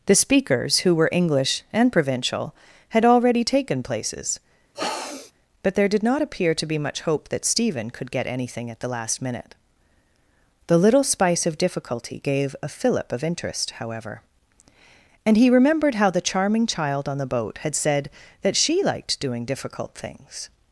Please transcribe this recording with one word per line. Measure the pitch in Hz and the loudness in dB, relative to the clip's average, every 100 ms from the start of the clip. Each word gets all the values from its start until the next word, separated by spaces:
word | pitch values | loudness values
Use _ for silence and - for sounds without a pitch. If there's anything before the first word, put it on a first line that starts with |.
| - | 4
The | |
speakers, | 202 - 277 269 120 123 - | 2 6 2 4 -2 0 0
who | 185 | 2
were | 165 160 | 4 2
English | 175 175 139 135 - _ | 2 2 2 0 -4 _
and | 214 247 | 2 4
provincial, | 185 135 123 - 101 120 _ _ _ _ | 4 0 -2 -2 -4 -8 _ _ _ _
had | 226 | 4
already | 240 240 247 240 | 6 6 4 2
taken | 226 269 262 135 | 2 0 0 -4
places, | 123 110 - - - - _ _ _ - 415 - - 285 - _ _ _ | -4 -6 -6 -8 -8 -8 _ _ _ -8 -6 -6 -10 -14 -16 _ _ _
but | 196 | -2
there | 196 202 | 2 2
did | 208 | 2
not | 226 285 | 2 0
appear | 302 - 170 | -2 -2 -2
to | 160 156 | 0 -2
be | 156 | -4
much | 147 - | -4 -4
hope | - 147 - | -2 -4 -4
that | - - | -6 -2
Stephen | - 233 139 110 | 0 0 -2 -8
could | - 127 | -10 -6
get | 131 - | -6 -4
anything | 127 123 - 120 | -6 -6 -8 -12
at | 113 | -10
the | 123 | -8
last | 120 113 - | -6 -6 -6
minute. | 131 113 - - _ _ _ _ _ _ _ _ _ _ - | -6 -8 -12 -20 _ _ _ _ _ _ _ _ _ _ 2
The | 170 | 4
little | 202 269 | 6 4
spice | 277 - 180 175 175 | 2 0 0 2 -2
of | 156 | -2
difficulty | 180 - - 120 - 117 | -2 -2 -8 -10 -8 -8
gave | - 139 139 - | -2 -2 -2 -6
a | 151 | -12
fillip | - 254 139 - | -2 0 0 -2
of | 123 | -4
interest, | 156 170 95 - - | -4 -6 -8 -6 -8
however; | - 117 113 110 110 _ _ _ _ _ _ _ _ _ _ 220 | -8 -10 -10 -12 -14 _ _ _ _ _ _ _ _ _ _ 2
and | 214 | 6
he | 254 | 8
remembered | 254 269 320 302 214 | 8 6 4 2 2
how | 202 | 2
the | 175 | 2
charming | - 190 196 220 233 | -2 -2 0 0 0
child | - 147 139 143 | -2 -2 -2 -4
on | 139 | -6
the | 135 | -2
boat | 123 107 - | -2 -4 -6
had | 151 | -6
said | 147 156 143 143 - - _ | -2 0 0 -2 -16 -20 _
that | 196 - | -2 0
she | - 349 | 0 2
"liked | 294 110 - - | 0 -2 -6 -6
doing | 139 120 120 | -4 -6 -4
difficult | 131 - - 113 | -6 -6 -10 -12
things." | - 87 - 135 - - _ _ | -10 -14 -14 -18 -16 -16 _ _